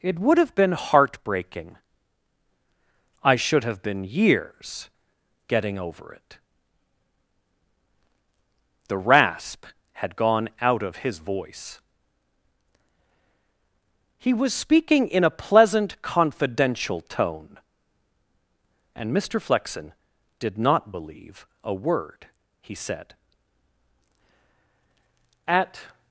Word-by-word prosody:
It 185 -1 -3
would 290 - +3
have 340 -4 +3
been 195 -1 +4
heartbreaking; 125 - 0 1.5
I 135 -1 +6
should 145 +4 +1
have 115 -5 -6
been 100 -2 -6
years 225 - -1 0.6
getting 105 -4 -2
over 85 -4 -11
it." - - -24 2.5
The 100 - -4
rasp 95 - +3 0.3
had - - -8
gone 110 0 0
out 120 -2 +1
of 95 -4 -9
his - - -5
voice. 95 +4 -10 2.4
He 255 - 0
was 255 +2 -1
speaking 310 -5 +3
in 185 -1 +1
a 160 - +2
pleasant, 215 -1 +4
confidential 135 - -1
tone, 80 -2 -6 1.4
and - - -7
Mister - - -2
Flexen - - -3 0.5
did 105 -3 -6
not 110 -4 0
believe 80 -4 -16 0.2
a - - -6
word 95 0 -5 0.3
he - - -14
said. - - -10 2.3
At - - -1
125 Hz, 90 wpm, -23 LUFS, -, 2.5 s, I